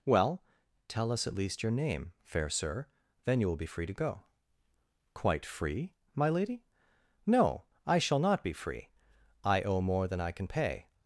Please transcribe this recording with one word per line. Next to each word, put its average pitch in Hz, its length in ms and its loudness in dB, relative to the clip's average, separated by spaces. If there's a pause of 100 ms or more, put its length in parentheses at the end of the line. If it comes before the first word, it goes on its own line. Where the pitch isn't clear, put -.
"Well, 127 380 4 (440)
tell 113 240 -2
us 120 160 -2
at - 80 -6
least 98 280 -2
your 110 100 0
name, 113 400 -4 (100)
fair 78 280 -2
sir; 82 380 -4 (360)
then 123 160 2
you 101 60 2
will 85 100 0
be 82 100 -6
free 85 200 -6
to 95 60 -8
go." 131 300 -6 (920)
"Quite 85 300 0
free, 87 500 -4 (200)
my 147 140 2
lady? 202 340 -2 (640)
No, 202 380 4 (220)
I 170 120 4
shall 143 200 2
not 190 260 2
be 85 100 -4
free. 62 380 -8 (520)
I 98 200 2
owe 95 180 2
more 92 260 2
than 90 140 -4
I 87 120 -2
can 95 140 -6
pay. 98 420 -4 (160)